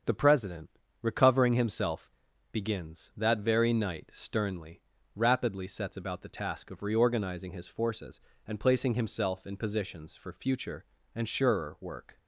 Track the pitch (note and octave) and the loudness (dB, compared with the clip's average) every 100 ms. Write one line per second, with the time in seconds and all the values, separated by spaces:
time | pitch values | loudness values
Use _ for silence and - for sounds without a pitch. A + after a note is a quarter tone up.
0 | - A2+ C#3+ D3 G#2 E2+ D2+ _ _ _ | -2 2 4 4 2 -10 -12 _ _ _
1 | A2+ - C3 B2+ B2 A#2+ A#2 - F#2 D#2+ | -4 6 6 8 4 4 0 0 -4 -4
2 | - _ _ _ _ A2 G2+ G2 D#2+ D#2+ | -10 _ _ _ _ -4 -2 -4 -4 -12
3 | - - A2 A2+ G#2 A2+ A#2 A2+ G2+ D#2+ | -18 -2 0 2 2 4 4 2 0 -4
4 | - - - G#2+ G2+ F2+ D#2+ E2+ _ _ | -10 -12 -2 0 0 -2 -10 -16 _ _
5 | _ G2+ A#2 B2+ A#2+ F#2+ F#2 - G2 - | _ 0 2 2 0 -4 -8 -6 -6 -6
6 | F#2 F2+ F#2+ - G2 E2 - F#2+ G#2 A2 | -8 -8 -10 -8 -6 -6 -10 -6 0 4
7 | A#2+ A#2 F#2+ F2+ F#2 F2 - - A#2 A2 | 4 4 -2 -4 -8 -8 -10 -4 -4 -4
8 | C#2 - _ _ - G#2 C3 B2+ C3+ A#2 | -12 -16 _ _ -10 0 2 4 2 0
9 | A2 - G2+ F#2 G2 G2 G#2+ G#2 F#2+ E2 | -2 -2 -2 -2 -8 -6 -2 -2 -4 -8
10 | D#2 - F#2 - C3 C3 - D#2 - _ | -14 -12 -14 -6 -2 -2 -4 -8 -14 _
11 | _ A2+ A2+ - C3+ G2+ D2+ E2+ F2+ C2 | _ -6 -4 2 4 4 -2 -8 -10 -10
12 | - - | -14 -20